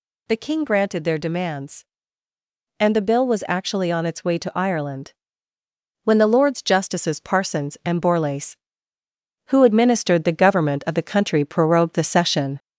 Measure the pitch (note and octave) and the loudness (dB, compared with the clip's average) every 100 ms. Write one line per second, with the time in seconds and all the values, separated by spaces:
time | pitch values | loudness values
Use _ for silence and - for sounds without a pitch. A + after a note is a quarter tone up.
0 | _ _ _ A3+ - D#4 C#4+ G3+ G3 F3 | _ _ _ -6 -2 -4 0 0 0 -2
1 | D#3+ D#3+ E3 E3+ F3+ C#3+ C#3 - _ _ | -4 -2 -4 -4 -6 -8 -10 -14 _ _
2 | _ _ _ _ _ _ _ _ G#3+ A3 | _ _ _ _ _ _ _ _ 0 2
3 | G3 A#3 B3+ G#3+ - F3+ - G3 F3+ E3+ | 2 0 2 -2 -2 -4 -4 -4 -2 -2
4 | E3 D#3+ F3 E3+ G3 F3 F#3+ E3 C#3+ C3+ | -2 -4 -4 -4 -4 -4 -2 -2 -6 -10
5 | - _ _ _ _ _ _ _ _ _ | -14 _ _ _ _ _ _ _ _ _
6 | - A3 G#3+ A#3+ C#4+ C4 - G3 G3 F3 | 0 4 4 4 2 -2 0 0 0 -4
7 | E3+ D3 - F#3+ G3 D#3 C#3+ - F3 F3 | -4 -6 -2 -2 0 -4 -6 -6 -4 0
8 | F3 E3+ D3+ C#3 - - _ _ _ _ | 0 0 -2 -6 -10 -14 _ _ _ _
9 | _ _ _ _ _ C4+ B3 G#3+ B3 A#3 | _ _ _ _ _ 4 6 6 4 2
10 | - F3 E3 D#3+ F#3+ G3 D3+ C#3+ - E3 | 2 2 2 4 4 4 0 -2 -2 -4
11 | - G3+ G3+ D#3 C#3+ - D#3+ E3+ E3+ - | -2 -2 0 0 0 0 2 4 2 -2
12 | D#3+ F3+ E3+ D#3 C#3 C#3 _ | 0 0 0 -2 -4 -6 _